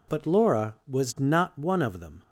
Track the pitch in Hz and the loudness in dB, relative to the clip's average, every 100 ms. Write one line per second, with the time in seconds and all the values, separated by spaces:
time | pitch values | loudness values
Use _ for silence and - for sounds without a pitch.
0 | _ 156 156 190 226 113 107 - - 131 | _ -4 2 2 4 2 0 -8 -4 -2
1 | 127 - 139 165 180 - 156 185 127 90 | -2 0 2 2 0 -4 -2 0 0 -4
2 | 82 80 _ | -16 -20 _